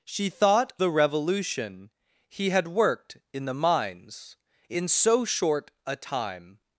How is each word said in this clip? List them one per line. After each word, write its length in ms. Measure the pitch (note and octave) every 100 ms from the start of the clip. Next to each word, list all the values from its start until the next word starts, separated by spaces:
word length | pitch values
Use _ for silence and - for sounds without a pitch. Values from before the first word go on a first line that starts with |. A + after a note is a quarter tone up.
She 260 | - - G3+
thought 440 | - G3+ G#3+ B3+ -
the 120 | F#3
revolution 1000 | D3+ D3 D3+ D#3 G3+ F#3 - A2 F#2 G2+ _ _ _ _
he 220 | - G3
had 180 | F#3+ E3+
worked 500 | F3+ G3+ A#2+ _ - _
in 120 | C3+ C3+
the 80 |
mines, 800 | C3 E3 D#3+ G#2 F2+ - - - - _ _ _
in 180 | F3 F3+
so 380 | - A3 A#3 A#3
short 460 | - E3 D3 - _ -
a 100 | C#3
time. 640 | - C3 G#2+ F#2 F2 G2+ _